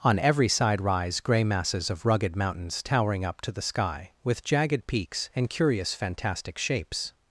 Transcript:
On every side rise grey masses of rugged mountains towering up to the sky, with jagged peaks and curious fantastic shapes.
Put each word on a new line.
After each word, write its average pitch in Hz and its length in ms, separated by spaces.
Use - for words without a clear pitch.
On 110 140
every 139 300
side 104 340
rise 90 380
grey 113 240
masses 98 480
of 87 160
rugged 104 280
mountains 90 460
towering 104 420
up 90 180
to - 100
the 101 100
sky, 90 480
with 120 200
jagged 147 440
peaks - 480
and 123 120
curious 120 460
fantastic - 640
shapes. - 560